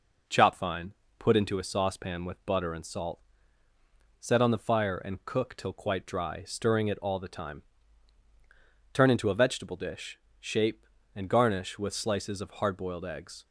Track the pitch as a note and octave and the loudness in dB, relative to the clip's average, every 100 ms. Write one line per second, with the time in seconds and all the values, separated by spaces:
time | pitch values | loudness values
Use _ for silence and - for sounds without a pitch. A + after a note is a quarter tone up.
0 | _ _ _ - G#2+ - F#2 E2+ F2+ _ | _ _ _ 6 6 6 -6 -4 -8 _
1 | _ _ - G#2+ G2+ G2 F2+ G2+ F#2+ - | _ _ 4 4 4 -2 -2 0 0 -2
2 | F#2+ F2 F2+ E2+ - F#2+ F2 D#2+ D#2+ G2+ | -8 -6 -8 -8 -2 0 0 -6 -8 -8
3 | E2+ - _ _ _ _ _ _ _ _ | -8 -8 _ _ _ _ _ _ _ _
4 | _ _ - A#2+ A#2+ A2+ - A2 G#2 - | _ _ 0 4 4 2 2 2 2 -2
5 | G2 F#2+ - B2+ B2 - F#2+ - G#2+ F#2+ | -6 -10 -4 -4 -4 -6 -8 -6 -4 -4
6 | - F#2+ E2+ D#2+ F2+ - A#2 A2 G#2 G2 | -4 -4 -4 -8 -12 -2 2 2 0 -2
7 | G2+ F#2+ F#2 - D2+ C#2+ _ _ _ _ | -4 -6 -8 -10 -10 -12 _ _ _ _
8 | _ _ _ _ _ - _ _ _ - | _ _ _ _ _ -20 _ _ _ 4
9 | C3 A#2 G#2+ G2 C3 - F2 F2+ F2+ - | 6 6 2 4 2 2 -8 -8 -8 -8
10 | - - _ _ - A2 A2 - _ _ | -14 -16 _ _ -4 2 2 0 _ _
11 | _ G#2 F#2+ A#2+ A#2+ F#2+ F#2 - G2+ - | _ -10 2 4 4 2 -6 -6 -6 -4
12 | A2+ G2+ - G2 G2 - G#2 F#2 F#2 F2 | -2 -2 -4 -8 -8 -2 -4 -2 -6 -6
13 | F2+ D2 - - - | -8 -10 -12 -18 -18